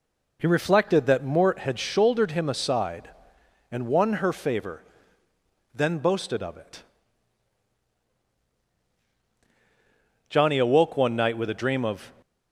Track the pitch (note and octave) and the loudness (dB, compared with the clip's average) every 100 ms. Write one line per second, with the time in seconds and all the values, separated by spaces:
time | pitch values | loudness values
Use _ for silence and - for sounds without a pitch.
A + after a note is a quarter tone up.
0 | _ _ _ _ E3 E3+ - G3 G3+ E3 | _ _ _ _ 0 0 4 2 4 2
1 | C3+ C3 C#3 D#3 F#3 - C#3 A#2+ - - | 4 0 2 2 2 0 -6 -6 -4 2
2 | A3 A#3 G3+ D#3+ D#3 B2 - B2 F#2 E2+ | 2 2 -2 -2 -4 -4 -2 -2 -2 -8
3 | - - _ _ _ _ _ A#2+ A#2+ D3+ | -16 -20 _ _ _ _ _ -8 -2 0
4 | G#3+ G3 F#3 D#3 D3+ A2+ F#2 D#2+ - _ | 0 0 -4 -2 -4 -4 -6 -14 -20 _
5 | _ _ _ _ _ _ _ A2+ D3+ E3 | _ _ _ _ _ _ _ -4 -2 0
6 | D#3 F#3+ - A2+ F2+ D#2 - - _ _ | 0 0 -4 -8 -8 -14 -20 -20 _ _
7 | _ _ _ _ _ _ _ _ _ _ | _ _ _ _ _ _ _ _ _ _
8 | _ _ _ _ _ _ _ _ _ _ | _ _ _ _ _ _ _ _ _ _
9 | _ _ _ _ _ _ _ _ _ _ | _ _ _ _ _ _ _ _ _ _
10 | _ _ _ D3+ D3+ C#3 A#2+ C#3+ E3 - | _ _ _ 2 2 2 4 4 4 2
11 | B2 A#2 A#2 A2+ A2+ G#2 C3 C3 A#2 G2 | 0 2 0 -2 -6 -4 -2 -2 -4 -6
12 | - _ _ _ _ | -12 _ _ _ _